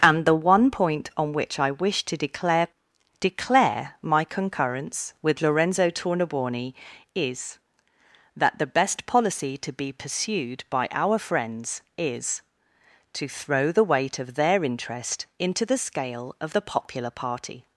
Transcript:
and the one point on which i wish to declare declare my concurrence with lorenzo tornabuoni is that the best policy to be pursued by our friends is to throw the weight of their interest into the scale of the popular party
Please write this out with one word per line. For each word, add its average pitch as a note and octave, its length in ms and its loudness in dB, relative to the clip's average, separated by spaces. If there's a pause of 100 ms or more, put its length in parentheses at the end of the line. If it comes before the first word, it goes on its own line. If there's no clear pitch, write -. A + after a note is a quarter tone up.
and D#3+ 220 6
the D#3+ 100 8
one F#3+ 360 6
point D#3 440 -2
on D3+ 160 0
which D3 280 -4
i C#3 120 2
wish F3+ 340 -2
to E3 120 -4
declare E3+ 500 0 (520)
declare E3 800 2
my D#3+ 240 2
concurrence C#3+ 880 -4 (100)
with D#3 200 0
lorenzo E3+ 480 2
tornabuoni C#3 840 -2 (420)
is B2+ 440 -6 (760)
that D3 240 2
the D3+ 80 2
best E3+ 400 0
policy E3+ 520 0
to - 140 -8
be C3+ 200 -6
pursued C3 760 -6
by B2+ 200 0
our G3 280 2
friends A#2 640 -4 (160)
is B2+ 420 -4 (720)
to D3 160 -8
throw C#3+ 440 0
the A3 120 4
weight C3+ 340 2
of B2 180 -8
their E3+ 280 2
interest B2 640 -4 (120)
into F3+ 280 -2
the B3+ 120 2
scale B2 640 -6
of D#3 140 -6
the G#3 100 0
popular - 480 -4
party A#2+ 540 -8 (120)